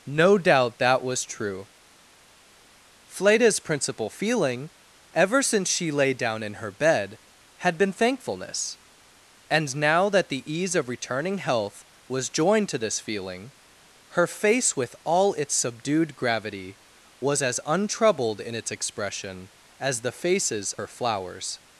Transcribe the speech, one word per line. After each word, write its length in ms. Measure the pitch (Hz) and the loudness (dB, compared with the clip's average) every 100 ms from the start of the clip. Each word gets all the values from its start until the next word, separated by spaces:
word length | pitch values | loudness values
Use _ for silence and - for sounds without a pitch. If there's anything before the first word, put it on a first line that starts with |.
No 340 | - 147 175 202 | -4 4 6 6
doubt 400 | 175 139 123 - | 6 6 4 2
that 240 | 123 131 | 2 4
was 200 | 127 127 | 0 -4
true. 440 | - - 104 95 95 - _ _ - - - - - - - - - - | -6 -6 -6 -6 -12 -20 _ _ -20 -20 -20 -20 -20 -20 -20 -20 -20 -20
Fleda's 540 | - - 196 220 233 - | -18 2 4 6 6 4
principal 500 | - 147 - 123 107 | -2 -2 -2 -4 -6
feeling, 640 | - 202 247 143 123 151 - - - - | -2 0 2 0 -2 -8 -18 -20 -20 -4
ever 300 | 160 190 269 | 2 4 4
since 260 | 262 214 180 | 4 0 0
she 220 | - 170 | -2 0
lay 220 | 143 135 | 2 2
down 280 | 127 120 110 | 2 -2 -2
in 140 | 107 | -8
her 160 | 98 107 | -8 -12
bed, 480 | 98 151 135 98 104 - _ _ - | 0 2 2 -2 -10 -20 _ _ -2
had 200 | 180 165 | -2 2
been 160 | 196 | -2
thankfulness; 840 | - 233 262 - 92 92 - - - - _ _ _ _ _ _ | 2 0 0 -6 -8 -8 -6 -8 -10 -20 _ _ _ _ _ _
and 280 | 151 147 | -2 0
now 340 | 139 147 165 202 | 0 2 4 4
that 200 | 190 - | 2 0
the 220 | 135 151 | -6 -6
ease 220 | 156 185 | -4 0
of 160 | 175 127 | -2 -2
returning 500 | 120 - 127 170 196 | -8 -6 -4 -4 -4
health 460 | 156 120 104 - - - - | 0 0 -2 -8 -20 -20 -6
was 220 | 131 123 | -6 -4
joined 400 | - 165 220 196 | 0 4 4 0
to 80 | 135 | -4
this 200 | 110 - | -4 -4
feeling, 540 | - 104 95 90 113 - - - - - _ | -6 -6 -6 -10 -14 -20 -20 -20 -20 -20 _
her 140 | - 170 | 0 0
face 480 | - 208 247 - | 0 2 2 0
with 220 | - 120 - | -2 -6 -6
all 300 | 151 175 202 | -2 2 2
its 200 | 165 143 | 0 -4
subdued 600 | - 127 117 139 151 160 135 | -2 -4 -6 -2 0 0 -2
gravity 640 | 123 113 104 101 92 - - - - _ | -2 -2 -4 -10 -14 -16 -20 -20 -20 _
was 220 | 135 143 | -2 0
as 180 | 131 120 147 | -2 -4 -2
untroubled 720 | 170 208 - 220 151 117 107 | -2 -2 2 2 2 -2 -4
in 160 | 113 113 | -8 -8
its 160 | - | -8
expression 800 | 107 - - 101 - 98 92 92 - - - | -8 -8 -6 -6 -6 -10 -12 -16 -20 -20 -6
as 220 | 131 120 | -4 -2
the 140 | 123 | -6
faces 580 | - 175 190 - 110 98 - | -4 -2 0 0 -4 -6 -8
her 80 | 101 | -12
flowers. 720 | - 120 104 92 92 - - - | -4 -2 -2 -6 -10 -12 -12 -18